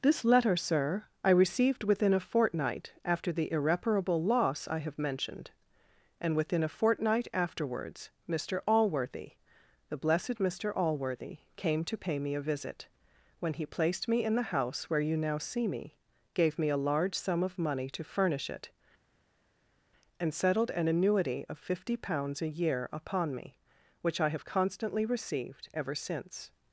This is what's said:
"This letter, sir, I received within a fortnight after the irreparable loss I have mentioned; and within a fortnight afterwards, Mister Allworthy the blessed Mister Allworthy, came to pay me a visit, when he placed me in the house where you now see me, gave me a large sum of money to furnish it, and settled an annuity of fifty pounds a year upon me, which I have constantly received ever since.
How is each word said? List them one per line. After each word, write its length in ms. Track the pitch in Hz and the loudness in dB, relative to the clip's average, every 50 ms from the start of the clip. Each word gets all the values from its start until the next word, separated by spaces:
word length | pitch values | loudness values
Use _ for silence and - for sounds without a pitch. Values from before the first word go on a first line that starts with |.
"This 240 | - 269 302 - - | 4 2 2 4 4
letter, 320 | 226 247 254 233 226 180 | 4 4 6 6 4 0
sir, 460 | 175 - - 165 151 139 143 175 208 - _ _ _ - | 0 0 0 0 0 2 0 -2 -4 -6 _ _ _ 4
I 60 | 196 | 6
received 540 | 180 180 185 - - - 247 262 262 - - | 6 6 6 4 4 2 2 2 2 0 2
within 280 | 196 202 - 214 202 | 0 2 4 4 4
a 80 | 190 190 | 4 2
fortnight 760 | - - - 233 233 - - 160 143 123 107 - - - - - _ | 0 2 2 2 2 4 2 0 -2 -2 -2 -4 -10 -14 -20 -8 _
after 260 | 180 175 170 - 180 | -2 -2 0 0 -4
the 200 | 156 165 160 - | -2 -2 -2 0
irreparable 720 | 165 156 139 151 170 180 - 233 214 202 180 190 175 160 160 | 0 0 2 2 0 2 2 0 0 2 2 2 0 2 2
loss 440 | 190 240 254 202 139 147 - - | 2 2 4 2 2 0 -2 -6
I 120 | - 156 160 | -4 -4 -4
have 180 | 143 156 139 | -4 -6 -4
mentioned; 540 | - 147 143 135 135 - - - - - - _ _ _ _ _ _ _ _ _ _ _ _ _ _ | -2 -2 -2 -2 -4 -6 -6 -6 -12 -14 -16 _ _ _ _ _ _ _ _ _ _ _ _ _ _
and 160 | - 165 156 | -2 0 2
within 280 | 156 156 - 180 165 156 | 2 0 2 0 0 0
a 120 | 156 - | 0 -2
fortnight 520 | - 220 220 226 - 220 220 220 240 233 - - | 0 2 2 2 2 2 0 2 0 -2 -2 -2
afterwards, 760 | 185 175 165 - - 156 127 123 - - 82 - - - - _ _ _ | -2 -2 -2 -2 -6 -4 -4 -4 -6 -6 -8 -10 -14 -18 -18 _ _ _
Mister 380 | - 170 151 - - 190 - - | -4 -4 -4 -2 -4 -6 -4 2
Allworthy 720 | - 220 220 220 202 160 139 123 127 - - - - - _ _ _ _ - _ _ _ _ _ _ | 2 4 4 4 4 2 0 -2 -2 -6 -10 -10 -10 -16 _ _ _ _ -20 _ _ _ _ _ _
the 80 | 156 | -8
blessed 420 | 131 - 156 156 175 - - 240 - | -2 2 2 2 2 2 -4 -2 0
Mister 340 | 196 185 185 - - 208 - | 0 0 0 -2 -4 -2 0
Allworthy, 680 | - 180 160 156 139 135 131 127 - - - - - _ _ _ | 0 0 0 0 0 -2 -4 -4 -4 -6 -10 -10 -12 _ _ _
came 280 | - - 170 156 156 165 | -4 0 0 0 0 0
to 140 | - 233 | -4 -6
pay 200 | - - 185 151 | -4 -2 -2 -2
me 160 | 143 143 143 143 | -2 -2 -2 -2
a 80 | 147 | -2
visit, 460 | 139 151 151 139 - - - - - _ _ _ _ _ _ _ _ _ _ _ | 0 -2 -2 -2 -4 -8 -10 -10 -16 _ _ _ _ _ _ _ _ _ _ _
when 140 | - 165 156 | -4 -4 -2
he 140 | - 156 | -2 -6
placed 400 | - - - 160 165 175 - - | -6 0 0 2 2 2 -2 -2
me 160 | - 226 240 - | 0 0 2 2
in 120 | 220 220 | 2 0
the 140 | 233 233 - | 0 0 0
house 400 | - 143 123 123 - - - - | 0 0 0 0 -2 -8 -4 0
where 120 | 160 151 | 0 0
you 140 | 151 156 160 | 2 2 0
now 220 | 156 156 151 151 | 0 0 0 -2
see 300 | 151 - - - 240 240 | -2 -4 -4 -4 -2 -2
me, 300 | 202 143 - - - _ _ _ _ _ _ _ _ _ | -2 -2 -4 -6 -10 _ _ _ _ _ _ _ _ _
gave 240 | - 170 156 - | 2 2 2 4
me 120 | - 156 151 | 2 0 2
a 140 | 143 139 139 | 2 2 2
large 300 | 143 147 151 175 196 - | 2 2 2 2 0 -2
sum 300 | - - 196 175 170 180 | -4 -2 0 0 2 0
of 160 | 185 - - | 0 -2 -2
money 280 | 165 156 139 131 131 135 | -2 -2 -2 -2 -4 -6
to 120 | - - 156 | -8 -10 -12
furnish 460 | - - - 196 180 147 139 - - | -6 0 2 2 2 2 0 -4 -8
it, 220 | - - - - _ _ _ _ _ _ _ _ _ _ _ _ _ _ _ _ _ _ _ _ _ _ _ _ _ _ _ _ _ _ | -8 -10 -12 -16 _ _ _ _ _ _ _ _ _ _ _ _ _ _ _ _ _ _ _ _ _ _ _ _ _ _ _ _ _ _
and 160 | 175 160 151 | -4 -2 -2
settled 360 | - - 185 185 220 233 - | 2 2 2 4 2 0 0
an 160 | - 175 165 160 | 0 0 0 2
annuity 580 | 165 170 185 202 208 202 165 147 123 139 - - | 2 4 4 4 4 2 2 0 -2 -4 -4 -8
of 120 | 156 - | -10 -12
fifty 360 | - - 175 - - - 240 | -4 -4 -4 -4 -2 -4 -4
pounds 460 | 233 - - 175 143 143 143 143 - | -4 -2 -4 -2 -2 -2 -2 -4 -4
a 60 | 165 160 | -4 -6
year 400 | 147 156 175 160 135 127 127 - | -2 -2 0 0 0 0 -2 -6
upon 440 | - 156 _ - - 185 170 156 135 | -8 -10 _ -4 -2 -2 0 0 -4
me, 200 | 123 - 131 _ _ _ _ _ _ _ _ _ _ | -6 -8 -12 _ _ _ _ _ _ _ _ _ _
which 180 | - 170 165 - | -4 -4 0 2
I 100 | 165 151 | 0 0
have 140 | 151 151 - | 0 -4 -8
constantly 600 | - - 196 185 196 - - 226 214 - 214 214 | -2 0 0 0 0 -2 -4 -6 -2 -2 -2 0
received 640 | 220 247 226 - - - 135 123 - - - - - | 0 -2 -4 -2 -4 -4 -4 -4 -6 -10 -16 -20 -10
ever 220 | - 156 139 131 147 | -8 -6 -6 -4 -6
since. 560 | - - - 165 135 - - - - - - _ _ _ _ | -6 -6 -6 -6 -6 -6 -10 -14 -16 -16 -18 _ _ _ _